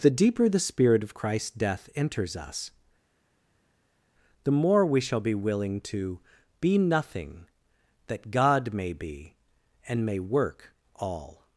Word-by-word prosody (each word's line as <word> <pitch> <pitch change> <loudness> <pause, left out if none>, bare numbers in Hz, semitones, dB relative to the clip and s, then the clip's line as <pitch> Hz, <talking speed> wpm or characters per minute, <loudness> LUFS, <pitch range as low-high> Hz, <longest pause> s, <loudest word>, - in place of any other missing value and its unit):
The 145 - +9
deeper 230 - +4
the 195 -2 +2
Spirit 125 - +4
of 105 - -12
Christ's 110 0 -3
death 100 -3 -3
enters 145 - -3
us, - - -8 1.7
the 140 - +1
more 185 +7 +5
we 135 -5 +3
shall 125 -3 -1
be 110 +1 -1
willing 100 -1 -2
to 95 -3 -6 0.4
be 185 +5 +4
nothing, 145 - -1 0.6
that 110 - -8
God 130 0 +4
may 95 -4 -4
be 75 0 -12 0.5
and 115 -2 -1
may 100 -3 -2
work 125 +9 -2 0.2
all. - - -9
115 Hz, 135 wpm, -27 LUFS, 100-145 Hz, 1.7 s, The